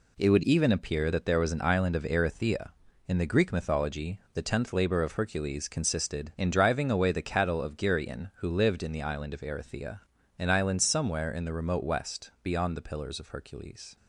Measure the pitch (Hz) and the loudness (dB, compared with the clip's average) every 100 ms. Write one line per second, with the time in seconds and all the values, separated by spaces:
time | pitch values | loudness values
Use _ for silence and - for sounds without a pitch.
0 | _ - 101 98 85 165 151 95 - 78 | _ 2 6 6 6 4 6 2 2 0
1 | 78 82 - 85 82 80 85 92 92 82 | 2 0 2 2 2 0 2 2 2 0
2 | 73 85 82 - 110 - - _ - _ | 0 2 2 0 -2 -2 -6 _ -20 _
3 | - 90 82 131 185 87 - 73 73 73 | -2 0 2 2 2 -2 0 0 0 -2
4 | 78 98 _ - 80 110 120 92 92 87 | -6 -8 _ -8 -2 -2 0 0 2 2
5 | 78 - 110 78 73 71 - - 80 82 | 0 -2 -4 -4 -4 -6 -6 -4 -2 -2
6 | - 76 76 - 90 90 101 127 139 101 | -4 -6 -8 -2 2 6 4 4 0 2
7 | 92 85 - 101 92 82 73 76 101 85 | 2 2 0 0 2 0 -4 -2 0 0
8 | 73 62 92 - 87 87 110 87 82 78 | -2 -8 -10 -6 -2 2 2 2 -4 -4
9 | 73 73 73 69 73 73 - - 71 98 | -4 -4 -6 -8 -8 -8 -8 -10 -10 -12
10 | _ _ _ - 90 95 95 92 - 156 | _ _ _ -4 0 2 2 2 2 0
11 | 131 80 80 87 82 82 82 87 71 80 | 0 -2 -2 -4 -4 -4 -2 -2 0 -4
12 | - - - _ 95 87 87 78 - 76 | -4 -14 -16 _ -4 -2 -2 -4 -6 -8
13 | 69 - - 71 - 64 - - - - | -8 -10 -10 -14 -12 -14 -14 -16 -18 -20